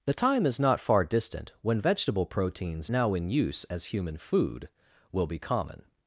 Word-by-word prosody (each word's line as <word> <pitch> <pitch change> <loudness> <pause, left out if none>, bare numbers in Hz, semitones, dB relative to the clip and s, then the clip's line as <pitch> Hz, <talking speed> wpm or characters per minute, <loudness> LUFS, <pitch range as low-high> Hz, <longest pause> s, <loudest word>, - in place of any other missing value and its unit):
The 140 - +2
time 255 - +3
is 125 -2 0
not 135 -2 +4
far 105 -5 +4
distant 115 +8 -2
when 115 0 +1
vegetable 105 - +2
proteins 90 -2 -4
now 120 -5 +2
in 85 0 -3
use - - +2
as 90 -1 -3
human 85 -7 -5
food - - -1 0.4
will 90 -2 0
be 80 +1 -7
common. - - -4
100 Hz, 180 wpm, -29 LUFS, 85-125 Hz, 0.4 s, not